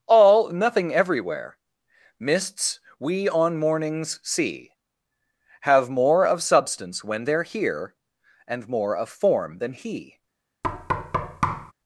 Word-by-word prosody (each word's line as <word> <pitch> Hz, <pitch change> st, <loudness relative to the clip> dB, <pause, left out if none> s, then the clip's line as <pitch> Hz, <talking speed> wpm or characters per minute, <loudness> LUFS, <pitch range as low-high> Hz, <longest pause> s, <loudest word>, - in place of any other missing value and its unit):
All 220 Hz, 0 st, +8 dB
nothing 200 Hz, -1 st, 0 dB
everywhere: 190 Hz, -1 st, -1 dB, 0.6 s
Mists 190 Hz, -, -1 dB, 0.2 s
we 190 Hz, +3 st, -2 dB
on 165 Hz, 0 st, +1 dB
mornings 155 Hz, 0 st, -2 dB
see -, -, -3 dB, 0.9 s
Have 135 Hz, -2 st, +4 dB
more 140 Hz, +8 st, +4 dB
of 175 Hz, -, +1 dB
substance 95 Hz, -, +1 dB
when 110 Hz, +3 st, -6 dB
they're 155 Hz, +3 st, +1 dB
here -, -, -5 dB, 0.5 s
And 120 Hz, -2 st, -7 dB
more 105 Hz, 0 st, -2 dB
of -, -, -5 dB
form 85 Hz, +4 st, 0 dB
than 120 Hz, +6 st, -6 dB
he. 220 Hz, -, -12 dB
160 Hz, 105 wpm, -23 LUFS, 130-190 Hz, 0.9 s, All